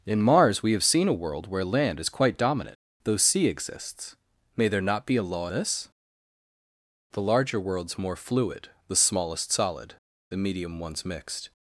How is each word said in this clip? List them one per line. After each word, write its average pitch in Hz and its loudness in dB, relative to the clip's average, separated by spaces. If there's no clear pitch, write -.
In 107 2
Mars 135 6
we 110 4
have 101 2
seen 175 4
a 190 2
world 82 -4
where 95 -2
land 101 0
is 80 -4
quite 127 2
dominant, 123 -2
though 107 2
sea 190 4
exists. - -6
May 113 2
there 101 2
not 101 0
be 131 0
a 113 2
law 87 -4
this? - -4
The 104 -4
larger 117 2
worlds 92 -4
more 92 -2
fluid, - -2
the 95 -2
smallest 87 0
solid, 85 -2
the 95 -6
medium 90 -4
ones 82 -8
mixed - -8